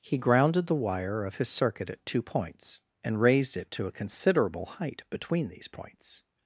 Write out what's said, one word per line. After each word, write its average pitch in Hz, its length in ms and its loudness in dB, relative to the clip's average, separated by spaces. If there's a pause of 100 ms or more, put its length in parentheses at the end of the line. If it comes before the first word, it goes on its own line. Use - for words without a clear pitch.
He - 140 0
grounded 135 480 6
the 175 100 2
wire 101 480 -2
of 95 120 -6
his 123 120 -2
circuit - 400 0
at - 200 -12
two 123 160 -2
points - 580 -6 (220)
and 110 180 -2
raised 127 340 4
it 90 160 -8
to - 140 -4
a 92 60 -6
considerable 101 760 0
height - 460 -8
between 175 380 -2
these - 180 -12
points. - 560 -12 (220)